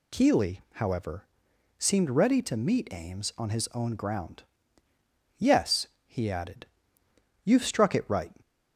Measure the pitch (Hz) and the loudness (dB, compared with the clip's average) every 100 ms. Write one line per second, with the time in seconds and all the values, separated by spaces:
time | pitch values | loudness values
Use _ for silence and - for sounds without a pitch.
0 | _ - 269 190 92 95 _ - 104 90 | _ 2 4 4 2 -4 _ -4 -2 -2
1 | 82 92 _ _ _ _ _ _ - 196 | -4 -10 _ _ _ _ _ _ 0 2
2 | 165 127 233 269 - 117 131 247 - 87 | 2 2 4 2 0 -2 0 0 -2 -10
3 | 82 92 101 - 113 113 - 120 117 107 | -10 -8 -8 -6 -4 -2 -4 -4 -4 -4
4 | 101 107 80 78 _ _ _ _ _ _ | -4 -4 -6 -16 _ _ _ _ _ _
5 | _ _ _ _ 247 170 - - - _ | _ _ _ _ 2 2 2 -4 -4 _
6 | _ - 110 90 87 - - _ _ _ | _ -4 -2 -2 -6 -14 -20 _ _ _
7 | _ _ _ _ 185 247 - - 202 - | _ _ _ _ 2 2 2 2 4 2
8 | - 98 87 - _ _ _ | 0 -2 -2 -16 _ _ _